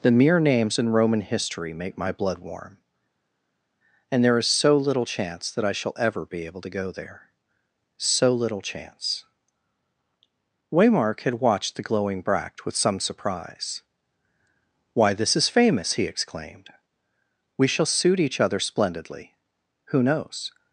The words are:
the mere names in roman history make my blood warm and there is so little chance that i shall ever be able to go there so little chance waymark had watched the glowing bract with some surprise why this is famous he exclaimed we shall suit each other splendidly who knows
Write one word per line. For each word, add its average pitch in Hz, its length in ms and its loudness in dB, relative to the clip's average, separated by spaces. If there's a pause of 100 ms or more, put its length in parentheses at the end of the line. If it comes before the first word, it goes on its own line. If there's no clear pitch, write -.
the 127 100 4
mere 139 280 6
names 123 400 2
in 117 100 0
roman 113 320 4
history 87 540 -6
make 87 200 -8
my 95 160 -4
blood 92 280 -4
warm 87 400 -14 (1300)
and 123 140 2
there 120 140 4
is 113 100 0
so 147 280 4
little 135 300 0
chance 87 460 -8
that 110 120 -2
i 101 80 0
shall - 240 -6
ever 107 300 -2
be 85 200 -8
able 87 160 -12
to 95 80 -10
go 95 200 -6
there - 400 -14 (680)
so - 380 2
little 110 260 -2
chance - 640 -10 (1500)
waymark 160 480 4
had 123 160 -2
watched 113 400 0
the 110 80 -8
glowing 101 380 -2
bract 85 440 -2
with - 100 -6
some 98 240 0
surprise - 840 -8 (1120)
why 101 200 4
this 104 220 0
is 160 220 0
famous 202 360 2
he 107 100 -2
exclaimed 82 680 -10 (840)
we 135 120 2
shall 156 220 0
suit 185 300 2
each 143 200 -2
other 98 200 2
splendidly 82 760 -4 (500)
who 135 160 0
knows 135 500 -4 (200)